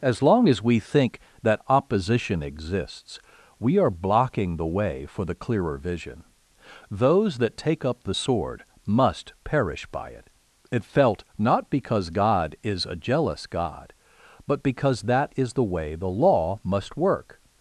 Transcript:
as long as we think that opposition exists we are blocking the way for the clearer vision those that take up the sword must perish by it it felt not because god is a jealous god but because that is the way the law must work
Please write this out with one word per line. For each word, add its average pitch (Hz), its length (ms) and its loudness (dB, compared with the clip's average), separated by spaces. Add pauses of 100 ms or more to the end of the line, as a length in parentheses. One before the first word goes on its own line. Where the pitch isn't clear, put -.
as 127 200 0
long 196 280 6
as 104 140 2
we 117 160 4
think 131 400 0 (240)
that 110 240 2
opposition 110 760 0
exists 78 760 -8 (400)
we 135 180 2
are 170 140 4
blocking 95 680 0
the 82 80 -2
way 82 400 -2
for - 180 -8
the 85 120 -4
clearer 87 420 -2
vision 82 460 -8 (640)
those 143 480 2
that 117 200 -2
take 156 280 -4
up 123 180 -4
the 95 120 -4
sword 92 500 -2 (240)
must 107 460 0 (100)
perish 101 440 -2
by 62 240 -10
it 113 180 -20 (420)
it 117 140 -2
felt 123 400 2 (120)
not 139 320 0
because 110 400 -2
god 90 560 0
is 101 220 -4
a 87 100 -8
jealous 113 520 -4
god - 480 -8 (520)
but 139 160 -2
because 135 400 0
that 123 340 0
is 127 180 -2
the 135 80 2
way 80 320 -2
the 90 140 -6
law 98 540 2
must 98 360 -4
work 160 420 -2 (200)